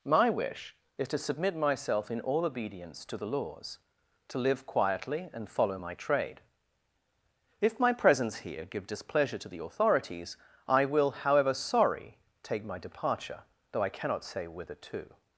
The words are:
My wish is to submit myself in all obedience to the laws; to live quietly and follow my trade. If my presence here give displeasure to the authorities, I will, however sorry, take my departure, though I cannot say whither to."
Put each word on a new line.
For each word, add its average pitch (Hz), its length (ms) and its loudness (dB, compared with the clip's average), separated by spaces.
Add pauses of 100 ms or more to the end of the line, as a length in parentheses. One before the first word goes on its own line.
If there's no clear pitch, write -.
My 190 260 4
wish - 440 -4 (220)
is 131 120 -2
to 147 100 0
submit 160 360 -2
myself 135 540 0
in 117 120 -2
all 151 220 0
obedience 104 600 -8
to 117 120 -8
the 104 100 -6
laws; 120 500 -6 (520)
to 139 100 -4
live 131 260 0
quietly 123 640 0
and 113 160 -8
follow 101 300 0
my 87 200 -8
trade. 127 460 -2 (1200)
If 226 200 0
my 247 120 6
presence 135 540 4
here 80 180 -8
give 95 220 -8
displeasure 120 520 0
to 101 100 -10
the 87 120 -10
authorities, 90 760 0 (320)
I 135 160 6
will, 139 260 4
however 139 420 4
sorry, 131 640 2 (280)
take 110 200 -2
my 95 140 -6
departure, - 640 -4 (300)
though 113 100 0
I 98 60 2
cannot 107 340 -2
say 87 240 -8
whither 82 300 -10
to." - 400 -12 (220)